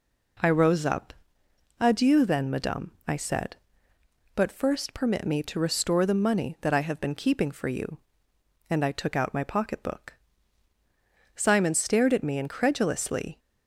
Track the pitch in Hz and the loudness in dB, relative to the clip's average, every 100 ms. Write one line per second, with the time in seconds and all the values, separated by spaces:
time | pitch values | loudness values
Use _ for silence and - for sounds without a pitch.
0 | _ _ _ - 170 160 160 170 151 - | _ _ _ 0 2 6 6 4 0 -2
1 | - - _ _ _ _ _ _ 240 233 | -4 -20 _ _ _ _ _ _ 2 4
2 | 247 302 220 147 135 135 - - - _ | 4 4 4 0 0 -4 -4 -6 -10 _
3 | - 147 - - - - _ _ _ _ | -6 -6 -4 -4 -4 -12 _ _ _ _
4 | _ _ _ - 185 - 269 277 - - | _ _ _ -2 -2 2 0 0 -6 -2
5 | 247 208 - 151 - 160 160 - - 175 | -2 0 0 -2 -2 -2 -2 0 0 2
6 | 190 196 208 214 - 160 156 143 156 147 | 2 0 0 0 -2 -4 0 0 -2 -4
7 | 143 147 262 277 156 - 135 127 - 156 | -6 -2 -2 0 -2 -4 -6 -6 -8 -12
8 | _ _ _ _ _ _ _ 160 139 - | _ _ _ _ _ _ _ 0 0 -2
9 | 156 143 127 139 139 202 220 - - - | -4 -2 -2 -4 -2 -4 -4 -6 -8 -10
10 | - _ _ _ _ _ _ _ _ _ | -18 _ _ _ _ _ _ _ _ _
11 | _ _ _ - - 208 175 160 - 214 | _ _ _ -2 2 4 2 0 0 2
12 | 254 247 147 139 139 - - 285 185 - | 4 2 0 -4 -6 -2 -2 0 -2 -2
13 | - 143 - - _ _ | -4 -6 -6 -14 _ _